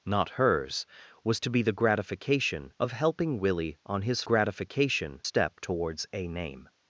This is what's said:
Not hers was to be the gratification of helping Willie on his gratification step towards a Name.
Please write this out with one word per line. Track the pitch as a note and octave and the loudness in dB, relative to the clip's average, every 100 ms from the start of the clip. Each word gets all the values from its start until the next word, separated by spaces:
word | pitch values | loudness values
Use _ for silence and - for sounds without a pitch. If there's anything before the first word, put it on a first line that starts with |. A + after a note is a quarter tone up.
Not | - G2+ E2+ | 0 2 2
hers | - C3 D#2+ C2+ - - - - - | 4 4 4 0 -8 -10 -20 -20 -6
was | A2 A2+ | -2 0
to | B2+ | 2
be | A#2+ | 2
the | A2 | 2
gratification | G2+ A2+ G#2 G2+ G2 - C#3 - D#2+ C#2 _ | 2 2 2 0 -6 0 0 0 -4 -10 _
of | A#2+ | -4
helping | A#2 D#3+ D#3+ E3 A#2+ | 0 0 0 -2 2
Willie | G2 F2 E2 D#2 | 2 2 -2 -6
on | - G2 | -6 -4
his | G#2+ A#2+ | -2 -4
gratification | - A2+ G#2 - F#2+ C3+ C#3 - D#2 C2+ | 2 4 4 0 -6 0 0 0 -4 -8
step | - A#2+ D#2+ _ | -2 0 0 _
towards | - F2 E2 D#2+ - | -4 -2 -2 -4 -8
a | G#2 F2+ | -6 -6
Name. | E2+ E2 C2+ - _ | -6 -8 -10 -18 _